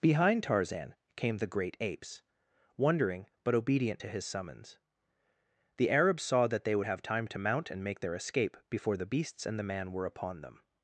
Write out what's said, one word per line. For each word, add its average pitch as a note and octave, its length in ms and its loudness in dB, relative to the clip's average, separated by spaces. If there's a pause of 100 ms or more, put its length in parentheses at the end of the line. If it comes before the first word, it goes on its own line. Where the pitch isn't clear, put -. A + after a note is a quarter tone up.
Behind F3 400 6
Tarzan F2+ 540 0 (200)
came A2+ 220 -2
the G#2+ 80 0
great F#2 340 -4
apes, - 440 -8 (520)
wondering, A#2+ 520 2 (160)
but A#2+ 100 2
obedient A#2+ 480 2
to - 80 -10
his G#2+ 180 -6
summons. E2 540 -10 (960)
The - 160 2
Arabs E3 320 4
saw B2 240 4
that A2 160 -2
they G#2+ 140 2
would G2+ 100 0
have G2 160 -4
time A2+ 280 -2
to - 100 -8
mount A2 340 -2
and F#2+ 100 -6
make G2 200 -4
their F2 120 -2
escape G2+ 440 -2 (120)
before G#2 280 -2
the F2+ 80 -4
beasts C3+ 400 -4
and A2 120 -4
the G#2 60 -4
man F#2+ 300 -6
were F#2 120 -4
upon F2+ 360 -8
them. B1 200 -16 (240)